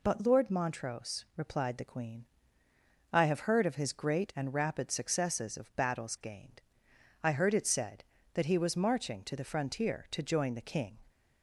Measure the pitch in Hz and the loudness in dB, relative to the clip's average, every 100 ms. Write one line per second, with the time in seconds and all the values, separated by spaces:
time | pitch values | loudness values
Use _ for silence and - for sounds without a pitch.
0 | 208 - 214 262 226 185 170 - 131 117 | 0 2 4 4 4 0 0 -4 -6 -8
1 | - - - - 156 156 127 123 123 131 | -8 -10 -10 -8 -4 -2 -2 -4 -8 -8
2 | 117 113 120 _ _ _ _ _ _ _ | -10 -12 -16 _ _ _ _ _ _ _
3 | _ 170 156 143 - 226 180 147 143 - | _ 4 4 4 2 4 2 0 -4 -2
4 | 151 156 208 - 135 143 151 151 131 - | 0 0 0 -4 -4 0 -2 -2 -4 -4
5 | - - 175 - 110 - - - 127 123 | -2 0 0 -2 -4 -8 -8 -2 0 0
6 | 113 - 110 101 98 - _ _ _ - | -6 -8 -10 -14 -18 -20 _ _ _ -20
7 | - _ 160 139 190 208 - - 104 101 | -20 _ 0 4 4 4 2 0 -2 -10
8 | - _ _ - 156 180 170 175 202 247 | -20 _ _ -2 2 2 2 2 2 0
9 | - 101 - 139 135 156 135 - 220 120 | -2 -8 -6 -8 -4 -2 -2 -2 -2 -2
10 | - - 143 165 135 117 - 160 104 104 | -6 -6 0 0 2 -4 -4 -4 -4 -8
11 | - _ _ _ | -20 _ _ _